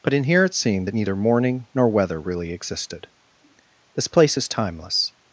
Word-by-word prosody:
But 160 - 0
in 140 -1 +2
here 180 +5 +5
it 185 - -3
seemed 100 - 0
that 100 - -5
neither 105 -4 -2
morning 120 +4 +1
nor 125 -2 +4
weather 95 -7 0
really 85 +1 -6
existed. 90 - -8 0.9
This - - -2
place 155 -5 +4
is 130 -2 -2
timeless. 90 -8 -2
115 Hz, 180 wpm, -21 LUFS, 95-135 Hz, 0.9 s, here